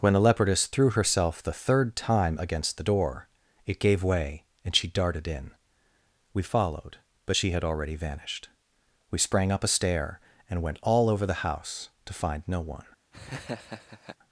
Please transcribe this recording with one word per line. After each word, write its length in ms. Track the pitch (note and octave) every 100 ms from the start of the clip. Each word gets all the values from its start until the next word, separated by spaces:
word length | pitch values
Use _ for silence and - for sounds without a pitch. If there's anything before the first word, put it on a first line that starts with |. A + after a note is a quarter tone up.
When 120 | G#2
the 80 | G2
leopardess 440 | A2 A#2 G2+ F#2
threw 240 | - - C3+
herself 540 | A2 G2 G2 E2+ -
the 100 | -
third 420 | - - C3 B2
time 400 | - - A2+ E2+ D#2+
against 380 | F2 D#2+ - -
the 60 |
door, 460 | G2 G2+ D#2+ C2 - _ _ _ -
it 160 | F#2
gave 200 | G#2 G2
way, 440 | F#2 F2+ D2 D2+ _ _
and 100 | F2+
she 140 | - F2
darted 400 | G2+ F2+ D#2+ D#2+
in. 240 | D2 C2+ _ _ _ _ _ _ _ _
We 80 | G2+
followed, 560 | F2+ A#2+ F#2 D2+ - - _ _ -
but 100 |
she 180 | F#2+ G2+
had 140 | F2
already 300 | E2 D#2 D2+
vanished. 540 | D#2 D#2+ C#2 - - - _ _ _ _ _ _
We 60 | F2
sprang 340 | - G2+ F#2+
up 140 | G2
a 40 | -
stair, 520 | - F#2 E2+ D2+ - _ _ _
and 120 | F2+
went 160 | D#2+ D2+
all 260 | A2+ A#2 A2+
over 160 | G#2
the 160 | G2 F2
house, 480 | F2 D2+ - - - _
to 80 | -
find 300 | F2+ E2+ D2+ D#2
no 140 | F2+
one. 260 | D#2+ C2+ - _ _ - - C3 - A#2 - A2 - A2 - - _